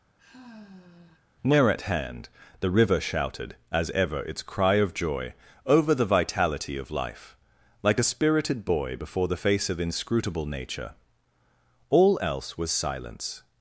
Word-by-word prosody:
Near 140 +1 +6
at - - -1
hand - - -5 0.3
the 95 - 0
river 115 +4 +5
shouted - - -4 0.2
as 80 0 0
ever 80 -7 0
its - - -7
cry 95 0 +2
of 105 -4 +2
joy 65 -1 -4 0.3
over 155 +3 +5
the 125 -3 +1
vitality 70 -7 0
of 65 -2 -10
life, - - -7 0.4
like 105 +4 +3
a - - +3
spirited 145 -1 +1
boy 65 0 -1
before 90 +7 -3
the 90 0 -3
face 100 +2 +1
of 90 -2 -4
inscrutable 85 -1 -2
nature. 70 -4 -7 1.0
All 195 +2 +6
else 70 +1 -4
was 85 0 -3
silence. 65 -6 -3
95 Hz, 135 wpm, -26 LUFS, 75-120 Hz, 1.0 s, Near